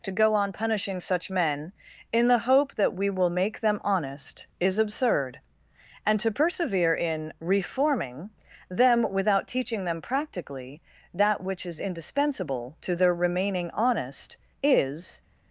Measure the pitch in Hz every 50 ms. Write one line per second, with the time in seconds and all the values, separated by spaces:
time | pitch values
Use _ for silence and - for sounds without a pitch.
0 | - 202 185 202 220 220 214 208 202 196 196 - 220 226 220 202 - 202 190 180
1 | - - 185 175 - - 185 185 170 156 147 143 151 175 - _ - - - -
2 | - _ - 233 240 240 247 226 214 240 262 277 285 277 - - 202 175 - 175
3 | 202 202 190 185 180 175 175 180 185 208 214 - - 214 208 202 - 202 196 175
4 | 151 135 139 147 - - - - - _ _ _ 175 190 185 208 220 208 208 -
5 | 262 240 190 147 135 127 123 - _ _ _ _ _ _ _ _ - - - -
6 | _ 208 214 208 - 226 214 - 302 339 339 - 349 240 196 185 170 165 160 -
7 | 170 165 160 156 156 156 - _ 165 170 196 202 175 - - 254 285 302 285 196
8 | 139 123 123 135 180 214 _ _ - - - - - _ 180 185 254 254 240 240
9 | 233 - 196 190 190 208 196 196 - - - 254 254 - 233 208 185 175 165 165
10 | - - 247 277 311 - - 185 - - 143 131 127 127 185 - _ _ - -
11 | - _ - 175 202 208 208 - 180 190 190 - - 180 165 156 170 196 175 170
12 | - - - 277 294 302 269 - 175 147 135 123 120 127 - _ - - 180 170
13 | 185 180 175 170 175 175 180 180 190 202 190 180 175 165 - - 226 254 233 165
14 | 127 131 - - - - - _ _ _ _ _ - 294 269 180 139 131 143 165
15 | - - - - _ _ _ _ _ _